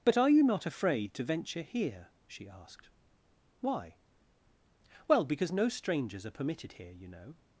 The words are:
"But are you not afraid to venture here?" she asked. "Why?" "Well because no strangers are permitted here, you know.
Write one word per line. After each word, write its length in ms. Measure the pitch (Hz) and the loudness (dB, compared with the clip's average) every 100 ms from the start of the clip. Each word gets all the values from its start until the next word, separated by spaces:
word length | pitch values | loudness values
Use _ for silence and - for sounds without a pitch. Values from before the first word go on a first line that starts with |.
"But 140 | - 240 | 4 4
are 120 | 269 | 6
you 120 | 302 | 8
not 240 | 277 202 | 6 4
afraid 480 | 165 - 185 127 104 | -2 0 2 2 -2
to 100 | - | -4
venture 380 | 127 160 - 170 | -2 -4 -4 -10
here?" 480 | 151 240 170 92 87 _ | -6 -2 -4 -4 -18 _
she 240 | _ - 98 | _ -16 -16
asked. 400 | 92 87 - - _ _ _ _ _ _ _ | -18 -20 -20 -20 _ _ _ _ _ _ _
"Why?" 400 | 254 247 85 - _ _ _ _ _ _ _ _ _ - - | -4 -4 -8 -18 _ _ _ _ _ _ _ _ _ -20 2
"Well 180 | 285 | 2
because 260 | 139 147 175 | 4 -2 0
no 180 | 185 233 | 0 0
strangers 560 | - - 160 117 98 | -2 -2 -2 -2 -8
are 80 | 107 | -12
permitted 400 | - 139 165 - | -6 -6 -6 -12
here, 200 | - 87 | -16 -18
you 140 | 90 92 | -16 -16
know. 280 | 87 107 165 _ _ | -16 -18 -20 _ _